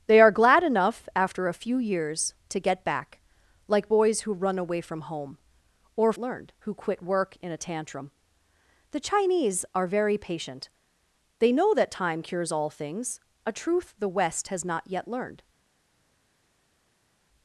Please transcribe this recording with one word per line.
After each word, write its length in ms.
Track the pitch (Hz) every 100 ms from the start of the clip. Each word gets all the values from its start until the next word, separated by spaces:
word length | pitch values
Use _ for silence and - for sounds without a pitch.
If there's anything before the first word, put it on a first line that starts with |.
| -
They 120 | 220
are 120 | 220
glad 320 | 208 233 311
enough, 440 | 349 220 190 - -
after 320 | 185 190 - 180
a 60 |
few 240 | 180 226 254
years, 560 | 220 180 151 160 - - _
to 100 | 202
get 240 | 190 185
back, 360 | - 139 - - _ _ _ _ -
like 220 | 208 202
boys 340 | 214 220 214
who 120 | 220
run 240 | 185 190 185
away 240 | 175 170
from 200 | - 160
home, 360 | 147 151 139 - _ _ _ _ _
or 180 | - 220 214
learned 380 | 247 147 - _
who 100 | -
quit 280 | 196 - 185
work 340 | 180 190 190 -
in 100 | 180
a 60 | 156
tantrum. 520 | - 160 156 139 143 _ _ _ _ _ _ _ _
The 80 | 294
Chinese 680 | - 415 381 370 233 190 -
are 120 | 190 180
very 320 | 208 208 208
patient 520 | - 170 - 131 - _ _ _ _ _ _ _
they 120 | 233
know 200 | 254 415
that 200 | 311 190
time 320 | - 180 160
cures 260 | - 175 165
all 180 | 156 151
things, 520 | - 147 180 254 - _ _ -
a 60 |
truth 420 | 220 - 349 - _
the 80 | 202
West 400 | 185 170 - -
has 160 | 190
not 180 | 180 165 -
yet 180 | 180 -
learned. 380 | 247 175 - _ _ _ _ _ _ _ _ _ _ _ _ _ _ _ _ _ _ _ _